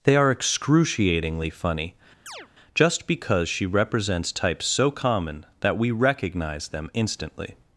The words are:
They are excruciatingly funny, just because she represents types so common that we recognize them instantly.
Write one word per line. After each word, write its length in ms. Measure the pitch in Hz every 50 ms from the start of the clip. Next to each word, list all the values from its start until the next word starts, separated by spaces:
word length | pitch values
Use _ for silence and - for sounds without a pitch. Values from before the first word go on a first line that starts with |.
| _
They 120 | - 139
are 160 | 143 143 135
excruciatingly 1200 | 127 - - - - - - - 151 165 165 - - - 104 90 85 82 78 80 80 82 80 80
funny, 440 | - - - 87 82 78 78 87 _ _ _ - - _ _ - - - - _ _ _ _ _ _
just 320 | - 147 170 - - -
because 400 | - 170 - - - 107 90 85
she 180 | - - - 98
represents 680 | 92 92 101 110 - - 117 98 101 92 87 80 - -
types 320 | - - 92 78 - -
so 260 | - - - 127 143
common 560 | 143 - - 127 117 98 82 78 76 76 - - _ _
that 180 | - 101 87 104
we 140 | 117 120
recognize 720 | 117 110 127 131 139 - - 90 - 90 80 76 76 76 -
them 240 | - - 76 78 78 -
instantly. 600 | 117 110 104 - - 78 78 _ - 85 - - _ _ _ _